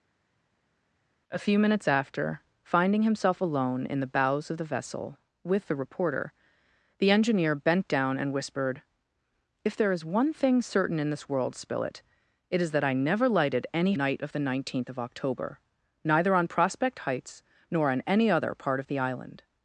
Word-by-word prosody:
A - - -4
few 205 -1 +2
minutes 210 -4 +3
after, 135 - 0 0.2
finding 190 +5 +3
himself 210 -5 +2
alone 130 -7 -1
in 140 - -4
the 135 - -1
bows 135 +3 +1
of 165 - -5
the 165 -2 -7
vessel, 130 +2 -6 0.2
with 195 +3 -1
the 160 - -1
reporter, 135 -3 -3 0.7
the 195 +1 +5
engineer 200 -7 +4
bent 165 +6 +2
down 135 -2 +1
and 140 0 -2
whispered, 135 0 -3 0.8
"If 215 0 -1
there 220 -4 +3
is 175 -4 -2
one 225 - +1
thing 260 -5 +3
certain 185 -7 0
in 150 0 -1
this 150 - -7
world, 135 -2 -2
Spilett, - - -6 0.5
it 180 -1 0
is 170 - -1
that 145 -1 +1
I 135 -2 +2
never 180 - +2
lighted 145 - +2
any 185 +4 +2
night 135 -1 0
of 145 - -6
the 150 - -5
nineteenth 130 -2 -3
of 130 -1 -9
October, 125 +2 -5 0.5
neither 165 +5 +4
on 175 -1 +4
Prospect 190 +10 0
Heights 130 -2 -6 0.3
nor 155 -5 +2
on 130 0 -1
any 215 +3 +4
other 160 -4 +1
part 135 -1 -2
of 135 - -6
the 140 -1 -3
island!" 130 -1 -5
155 Hz, 175 wpm, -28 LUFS, 135-195 Hz, 0.8 s, the